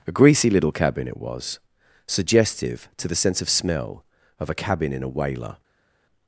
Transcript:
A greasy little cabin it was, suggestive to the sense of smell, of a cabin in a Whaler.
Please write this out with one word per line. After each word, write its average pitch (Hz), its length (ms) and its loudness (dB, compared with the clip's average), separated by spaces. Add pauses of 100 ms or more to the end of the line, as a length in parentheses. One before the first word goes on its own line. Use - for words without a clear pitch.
A 82 40 -6
greasy 123 380 6
little 82 220 2
cabin 69 360 -2
it 60 100 -10
was, 60 420 -10 (480)
suggestive 95 920 0
to - 100 -8
the 82 80 -4
sense 92 260 0
of 90 80 -6
smell, 65 540 -4 (360)
of - 100 -8
a 80 60 -4
cabin 82 380 -2
in 65 100 -6
a 65 40 -8
Whaler. 65 500 -8 (720)